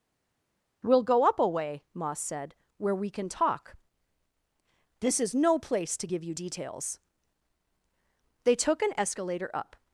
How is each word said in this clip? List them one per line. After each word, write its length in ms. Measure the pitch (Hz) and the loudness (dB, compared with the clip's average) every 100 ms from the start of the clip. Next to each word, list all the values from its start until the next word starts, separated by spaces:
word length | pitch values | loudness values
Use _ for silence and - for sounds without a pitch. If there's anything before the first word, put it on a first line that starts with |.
| _ _ _ _ _ _ _ _ | _ _ _ _ _ _ _ _
"We'll 200 | 220 254 | 4 4
go 220 | 220 240 311 | 6 6 6
up 140 | 427 | 4
a 80 | 220 | 2
way," 360 | 165 151 147 _ | 2 -4 -8 _
Moss 260 | 175 156 147 | -6 -6 -4
said, 360 | - 151 143 _ _ _ | -6 -6 -8 _ _ _
"where 200 | 208 190 | -2 0
we 140 | 202 | -2
can 200 | 208 185 | -4 -8
talk. 480 | - 330 - - - _ _ _ _ _ _ _ _ _ _ _ _ | 0 0 0 -10 -20 _ _ _ _ _ _ _ _ _ _ _ _
This 180 | 247 247 | -2 0
is 160 | 220 | 0
no 240 | 262 330 320 | 2 4 2
place 380 | - 220 165 - | 0 -2 -2 -6
to 120 | 180 | -4
give 180 | 175 | -6
you 100 | 165 | -6
details." 680 | 160 180 175 135 - - - _ _ _ _ _ _ _ _ _ _ _ _ _ _ 240 | -8 -8 -8 -10 -8 -10 -12 _ _ _ _ _ _ _ _ _ _ _ _ _ _ 2
They 100 | 247 | 4
took 260 | - 311 | 2 2
an 120 | 427 - | 0 0
escalator 580 | 202 - 180 175 185 | -4 -4 -6 -6 -6
up. 220 | 143 - - _ | -8 -8 -18 _